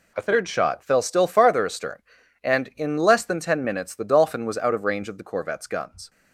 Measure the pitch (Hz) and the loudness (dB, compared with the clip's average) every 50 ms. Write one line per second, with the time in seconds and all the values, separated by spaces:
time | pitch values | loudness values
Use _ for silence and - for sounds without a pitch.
0 | _ _ _ - - - 202 233 190 - - - 90 76 67 - _ - 135 127 | _ _ _ -6 -2 0 0 0 0 -2 0 0 2 0 0 -4 _ 2 2 2
1 | 120 - - 180 185 175 - 208 233 247 - 127 104 90 - - - 73 - - | 2 2 2 2 2 4 4 6 6 6 4 2 -2 -2 -4 -6 -10 -10 -10 -12
2 | _ _ _ _ _ _ _ _ - 127 131 131 131 - _ - 151 147 151 151 | _ _ _ _ _ _ _ _ -2 0 0 0 0 -6 _ -8 -6 -4 -2 2
3 | 165 202 233 233 - - 180 165 - 170 160 151 131 117 101 95 92 - - - | 4 4 4 4 2 -6 -6 -6 -2 -2 -2 -2 0 -2 -4 -4 -6 -8 -10 -12
4 | 110 104 135 151 160 151 - 120 117 113 104 107 113 120 117 107 101 104 101 101 | -2 2 4 4 4 2 0 -6 -4 -4 -4 -2 0 0 0 0 0 -2 -2 -2
5 | 101 113 104 95 - - - 92 82 85 73 - - - - 87 69 - _ - | -6 -10 -12 -14 -14 -8 -6 -6 -4 -6 -8 -8 -8 -8 -6 -6 -6 -8 _ -20
6 | - - _ _ _ _ | -20 -20 _ _ _ _